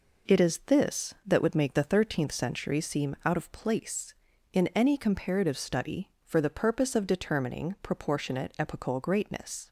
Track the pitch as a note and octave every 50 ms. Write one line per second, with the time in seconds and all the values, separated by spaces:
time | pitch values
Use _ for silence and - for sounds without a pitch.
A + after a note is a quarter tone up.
0 | _ _ _ _ _ - G3 F#3 F3+ E3+ D#3+ - - - C#4 D4 - - - -
1 | - - - _ _ G3 F#3 - - E3 - D#3 D3 C3 _ D3+ C#3+ _ G3 G#3
2 | A3 - - - D3+ C3 - - - B2 D#3 - - - C#3+ D3+ D#3+ - - D3
3 | C#3+ C#3 C#3 - - D#3 F3 F3+ - - - - - A3 A3+ F3+ - - - -
4 | - - - _ _ _ _ _ _ _ - F#3 F3+ - - G3+ A#3+ C#4 D4 C#4
5 | - A3 G3 - - - F3+ G3 G3+ D#3+ B2+ - - - - B2+ B2 D#3 F3+ -
6 | F#3+ _ _ _ _ _ - D#3+ D3 D3 - - - A3 A3+ - C4 B3+ - A3+
7 | G3 F#3 F#3+ F3+ - - D3+ C#3 B2+ B2 - C#3 C3+ E3+ G3 _ - - - -
8 | - - D3 C#3 - - C3+ C3 C#3+ - - - D3+ - - - - C#3 B2+ C3
9 | - E3+ F#3 G#3+ - - - - - - - - - _